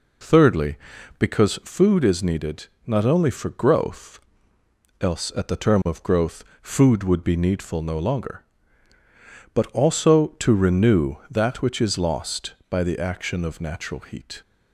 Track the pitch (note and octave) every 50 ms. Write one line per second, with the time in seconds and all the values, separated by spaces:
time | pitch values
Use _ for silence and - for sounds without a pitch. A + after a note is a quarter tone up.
0 | _ _ _ _ - - D3+ D#3+ D#3 B2 E2+ E2 D2 D2 C#2+ - - - - -
1 | - - - _ A2 - - - G#2+ G2 - - _ - - - F#3 G#3 G3+ F3+
2 | C#3 G2+ F2 E2+ F#2 F2 E2 D#2 D#2 D2+ D#2 - - _ _ _ _ - A2 G#2+
3 | G#2 B2 D#3 F3+ E3+ C3+ - - - F2+ - - - B2+ D#3 - - - - -
4 | - - - - _ _ _ _ _ _ _ _ _ _ _ _ _ _ _ _
5 | - F#2 E2 - - - - - F2+ - F2+ - - A2+ G#2+ G2 F#2 F2 D#2+ -
6 | _ - F#2 F2 E2+ D#2 - - - _ _ _ _ - - - C3+ C3+ A#2 G2
7 | G2 F#2 F2+ E2+ E2 F#2 E2+ E2 F2 F#2 G2+ G2 - - - D#2+ D#2+ D#2+ D#2+ D#2
8 | D#2+ A2 C#3+ B2 - - - - _ _ _ _ _ _ _ _ _ _ _ _
9 | _ _ _ _ - - - - - _ _ A2+ A2 - - A#2 C3+ D#3+ - -
10 | - E3 D#3 D#3 D3+ - - _ - B2+ A2 G2 F#2+ F2+ F2+ F#2 G#2 A#2+ A2 E2+
11 | D2 C2+ C#2+ - - - A#2+ G#2+ G#2+ A#2+ - - - B2 - - A#2 G2+ - F#2+
12 | F2 E2 D2 C2 - - - - - - - _ _ _ F#2+ F2+ F2 F2 E2+ -
13 | E2 F#2 F2+ - - - - F2+ E2+ E2 D2+ - E2+ D#2 D#2+ - - - - C2
14 | - - - - - _ - - _ _ _ _ _ _